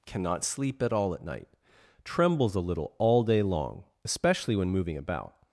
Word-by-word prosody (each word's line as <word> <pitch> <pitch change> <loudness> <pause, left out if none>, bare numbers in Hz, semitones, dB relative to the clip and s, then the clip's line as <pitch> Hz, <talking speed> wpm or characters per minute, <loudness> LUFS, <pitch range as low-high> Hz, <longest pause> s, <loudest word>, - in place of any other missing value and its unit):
Cannot 90 -2 -3
sleep 135 -1 -2
at 120 -1 +1
all 100 -4 +1
at - - -11
night. - - -10 0.6
Trembles 160 - +2
a - - +1
little 85 -4 -4
all 115 +2 +5
day 110 -2 +4
long, 80 -9 -3 0.2
especially 175 -10 +1
when 95 -2 0
moving 90 -4 -2
about. 70 - -7
100 Hz, 175 wpm, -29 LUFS, 90-120 Hz, 0.6 s, all